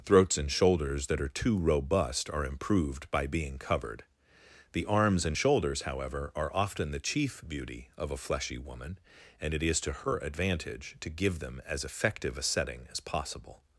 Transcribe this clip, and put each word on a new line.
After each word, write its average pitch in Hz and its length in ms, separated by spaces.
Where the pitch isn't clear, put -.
Throats 95 340
and 71 140
shoulders 73 560
that 76 140
are 69 80
too 113 280
robust 78 720
are 76 160
improved 69 640
by 71 160
being 71 300
covered. 58 460
The 107 120
arms 104 400
and 78 120
shoulders, 98 460
however, 69 540
are 78 180
often 95 380
the 71 80
chief - 480
beauty 67 500
of 80 120
a 67 80
fleshy 69 400
woman, 65 400
and 76 120
it 76 80
is 82 200
to 73 100
her - 260
advantage 82 840
to 82 100
give 85 300
them 64 260
as 71 180
effective 67 540
a 65 40
setting 62 480
as - 100
possible. - 640